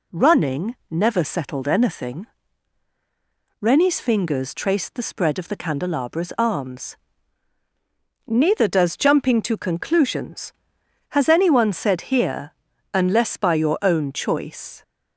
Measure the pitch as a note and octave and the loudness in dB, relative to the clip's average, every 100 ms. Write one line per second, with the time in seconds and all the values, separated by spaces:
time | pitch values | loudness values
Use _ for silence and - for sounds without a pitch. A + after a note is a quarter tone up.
0 | _ E3 C4 D#4+ C#3+ C3 G#3 - _ E3 | _ 2 4 4 2 0 -4 -8 _ 0
1 | G#3+ G3+ D#3 F#3 D3 C#3 C3 F#3 A#3 - | 2 2 -2 -4 -4 -4 0 2 0 -2
2 | B2 C3+ A3 _ _ _ _ _ _ _ | -8 -8 -12 _ _ _ _ _ _ _
3 | _ _ _ _ _ _ G#3+ C#4+ F4+ - | _ _ _ _ _ _ 2 4 4 0
4 | - G#3+ F3 C3+ C3 - G3+ G3 - - | 0 0 0 -2 -4 -4 -2 -2 -4 -8
5 | - - E3+ D3 E3 G3+ E3 C#3+ F3+ D3+ | -10 -2 -2 -2 -6 -6 -4 -2 -2 -4
6 | B2 D#3+ F3 - A#3 E3+ C3 B2+ - - | -4 -6 -6 -2 -2 -2 -6 -12 -14 -18
7 | _ _ _ _ _ _ _ _ _ _ | _ _ _ _ _ _ _ _ _ _
8 | _ _ - A3+ D#4+ G#4+ G#3 F#3+ F3 - | _ _ -2 2 2 2 2 2 0 2
9 | C#4 D4 C4 A#3 - G#3+ F#3+ E3+ - E4+ | 2 2 2 0 0 -4 -4 -6 0 2
10 | C4+ C3+ B2+ E3+ - _ _ _ _ _ | 2 -2 -8 -14 -18 _ _ _ _ _
11 | _ C#4+ C#4 E4 F#4+ C4 G#3+ - A3 F3+ | _ 0 2 4 4 4 2 0 -2 -2
12 | - C4 E3+ C3 C#3+ _ _ _ _ F#3+ | 0 0 0 -4 -10 _ _ _ _ 0
13 | F#3 G#3+ A#3 - F#3+ D#3+ D#3 D#3 G3 E3 | 2 2 0 -2 0 2 0 0 2 0
14 | C#3+ - - D#3 - - - - _ _ | -2 -4 -4 -4 -4 -12 -18 -20 _ _
15 | _ | _